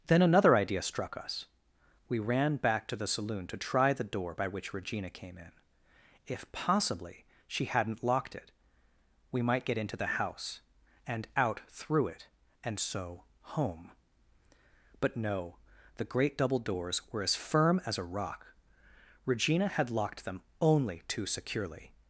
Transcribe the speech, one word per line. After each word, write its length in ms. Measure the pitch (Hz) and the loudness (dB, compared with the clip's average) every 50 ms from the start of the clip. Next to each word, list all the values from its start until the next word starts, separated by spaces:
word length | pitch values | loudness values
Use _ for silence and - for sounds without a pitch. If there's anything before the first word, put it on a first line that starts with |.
| _ | _
Then 140 | - 165 175 | 4 6 6
another 340 | 180 170 165 185 202 180 127 | 6 8 6 8 8 8 8
idea 260 | 104 98 - 101 90 | 6 4 2 -2 -2
struck 340 | - - - - 95 - - | -2 -4 -4 -4 -6 -6 -8
us 300 | - - - - - - _ _ _ _ _ _ _ _ _ _ _ _ _ | -10 -8 -8 -8 -8 -10 _ _ _ _ _ _ _ _ _ _ _ _ _
we 100 | 123 113 | -2 -2
ran 380 | 104 110 120 131 143 151 151 | 0 0 2 2 2 2 0
back 320 | 131 - 120 110 107 - - | 2 2 2 2 2 -2 -6
to 80 | 123 | -6
the 100 | 104 107 | -4 -2
saloon 400 | 98 - - 104 107 110 98 87 | -2 -2 -2 -2 -4 -4 -4 -6
to 80 | 87 - | -8 -8
try 380 | 95 - - - 127 131 139 139 | -8 -6 0 2 4 4 4 4
the 100 | - 120 | 0 -2
door 320 | 98 - 101 90 85 82 | -4 -2 -4 -4 -4 -4
by 140 | - 98 | -4 -4
which 260 | 95 95 95 - - - | -4 -4 -6 -8 -6 -8
Regina 380 | 98 90 - - 107 95 87 | -8 -6 -6 -6 -6 -6 -8
came 260 | - - - 90 90 | -10 -12 -14 -14 -14
in. 140 | 90 85 85 _ _ _ _ _ _ _ _ _ _ _ _ _ _ _ | -16 -18 -20 _ _ _ _ _ _ _ _ _ _ _ _ _ _ _
If 260 | - - - - _ | -10 -10 -10 -10 _
possibly 760 | - - - - 98 107 - - 107 87 90 85 - - _ _ _ _ _ | -10 -4 2 2 2 4 2 0 -2 -4 -6 -12 -14 -18 _ _ _ _ _
she 180 | _ - - 135 | _ -4 -4 -4
hadn't 380 | - - 120 110 110 110 - - | 2 2 2 2 2 -2 -2 0
locked 320 | 120 123 131 - - - | 2 2 2 0 -4 -14
it, 160 | - - - _ _ _ _ _ _ _ _ _ _ _ _ _ _ _ _ | -14 -16 -16 _ _ _ _ _ _ _ _ _ _ _ _ _ _ _ _
we 120 | - 127 | -2 0
might 240 | 120 120 123 131 - | 2 2 2 0 0
get 120 | - 117 | -2 -2
into 200 | 110 107 101 - | -2 -2 -4 -4
the 180 | 95 104 - - | -4 -4 -2 -2
house, 460 | - 107 90 - - - - - - _ _ _ _ _ _ _ _ _ | -2 -2 -4 -4 -8 -12 -12 -12 -14 _ _ _ _ _ _ _ _ _
and 220 | - 120 113 110 - _ | -6 -6 -6 -6 -2 _
out 260 | 139 127 117 107 - - - | 2 2 2 0 -4 -10 -16
through 380 | - - - - 151 156 123 | -16 -16 -4 0 2 2 2
it, 220 | 85 82 - - _ _ _ _ _ _ _ | 0 -4 -8 -18 _ _ _ _ _ _ _
and 160 | - 120 107 98 | -6 -6 -4 -4
so 460 | - - - 98 92 87 87 - - _ _ _ | -4 -4 -4 -6 -6 -8 -10 -14 -18 _ _ _
home. 500 | _ - - 160 143 104 82 82 87 - - _ _ _ _ _ _ _ _ _ _ _ _ _ _ _ _ _ _ _ - - | _ -6 -2 -2 -2 -2 -2 -8 -14 -20 -20 _ _ _ _ _ _ _ _ _ _ _ _ _ _ _ _ _ _ _ -6 -2
But 160 | - 135 - | -2 -2 0
no 400 | 120 110 104 101 95 87 85 - - - - - - - - - | 0 -2 0 0 -2 -4 -6 -12 -18 -20 -20 -20 -20 -20 -20 -8
the 80 | - 110 | -8 -8
great 320 | - - 123 135 147 - | -2 2 2 2 2 2
double 220 | - 139 127 135 127 | 0 0 2 2 0
doors 420 | 117 - 98 90 87 90 90 - - - | 0 -2 -4 -2 -2 -4 -4 -6 -6 -6
were 120 | - 110 | -6 -4
as 120 | 95 92 - | -2 -2 -2
firm 460 | - - - - 156 156 165 175 180 - | -4 -2 2 4 4 6 6 4 2 0
as 100 | 117 101 | -4 -4
a 80 | - 90 | -4 -4
rock. 500 | 87 90 101 98 80 - - - - _ _ _ _ _ _ - - - - - - - _ _ | -4 -4 -4 -4 -4 -8 -10 -14 -20 _ _ _ _ _ _ -20 -20 -20 -20 -20 -20 -20 _ _
Regina 420 | 127 127 110 - - 156 175 202 | -2 0 0 2 2 2 2 2
had 240 | 202 - - 143 120 | 0 0 -2 -2 0
locked 360 | 113 113 104 101 - - - | 0 -2 -2 -2 -4 -8 -8
them 160 | 95 92 92 _ _ _ _ | -8 -8 -8 _ _ _ _
only 420 | 165 156 156 151 131 101 87 85 - - | 4 6 6 6 4 0 -4 -6 -6 -6
too 160 | - - 101 | -4 -2 -2
securely! 720 | - - - - - - 117 101 85 78 - - - - _ _ | -2 -4 -6 -6 -6 -4 -4 -4 -4 -8 -12 -16 -20 -20 _ _